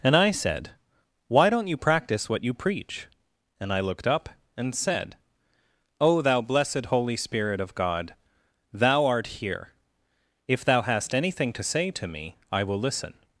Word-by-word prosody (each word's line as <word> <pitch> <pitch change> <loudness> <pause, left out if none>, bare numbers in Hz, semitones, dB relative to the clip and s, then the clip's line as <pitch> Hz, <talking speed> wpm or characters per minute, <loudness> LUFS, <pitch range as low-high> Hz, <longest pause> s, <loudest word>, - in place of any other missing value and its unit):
And 130 +4 +7
I 195 +5 +7
said, - - -3 0.6
"Why 200 - +7
don't 230 -2 0
you 160 -4 -2
practice 150 -8 +1
what 110 - -2
you 125 +1 -1
preach?" 190 +10 -5 0.5
And 100 0 -6
I 95 - +1
looked 95 -2 -4
up - - +1 0.3
and 125 +1 -4
said, 125 - -2 0.8
"O 165 +3 +5
thou 130 -4 +4
blessed 135 +1 0
Holy 120 -2 +1
Spirit 105 -4 -2
of 95 0 -8
God, 85 -2 -3 0.6
thou 130 +7 +4
art 120 -3 +1
here, - - -7 0.7
if 130 +1 0
thou 125 -3 +5
hast 115 0 -1
anything 145 -3 0
to - - -8
say 170 +5 0
to 95 - -7
me, 80 +1 -11
I 100 -1 +1
will 100 0 -3
listen." 135 +5 -3
125 Hz, 165 wpm, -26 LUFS, 100-150 Hz, 0.8 s, And